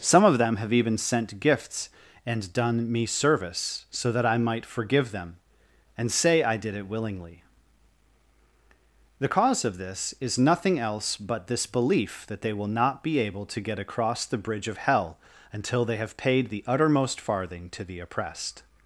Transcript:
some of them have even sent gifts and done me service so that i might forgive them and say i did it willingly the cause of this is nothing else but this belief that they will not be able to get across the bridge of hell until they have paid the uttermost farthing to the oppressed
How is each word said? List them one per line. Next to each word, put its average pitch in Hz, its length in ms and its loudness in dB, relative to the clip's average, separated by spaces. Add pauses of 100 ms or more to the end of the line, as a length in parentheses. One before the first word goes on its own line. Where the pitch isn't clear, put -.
some 180 200 8
of 156 160 6
them 113 160 4
have 107 180 -2
even 113 240 4
sent 110 420 -2
gifts - 480 0 (380)
and 110 260 -4
done 117 400 0
me 117 140 0
service 107 880 0
so - 200 -2
that 120 140 0
i 117 140 4
might 117 260 0
forgive 123 460 0
them 87 240 -10 (600)
and 117 160 -2
say 165 300 4
i 113 160 2
did 104 160 -6
it 101 160 -8
willingly 95 540 -6 (1800)
the 135 80 0
cause 226 400 2
of 101 100 0
this 92 420 -8
is 123 200 -4
nothing 165 420 4
else 107 380 -4
but 104 300 -6
this - 180 -2
belief 127 600 0
that 107 120 -8
they 110 140 -2
will 104 140 -4
not 120 360 0
be 156 140 0
able 104 260 -2
to - 160 -6
get 104 180 -6
across 113 460 -2
the - 140 -4
bridge 107 300 -6
of 110 100 -8
hell 98 400 0 (340)
until 120 320 -2
they 113 140 -2
have 110 180 -6
paid 127 360 0
the 104 160 -6
uttermost 139 520 2
farthing 90 520 -4
to - 120 -10
the 90 160 -8
oppressed - 640 -8 (240)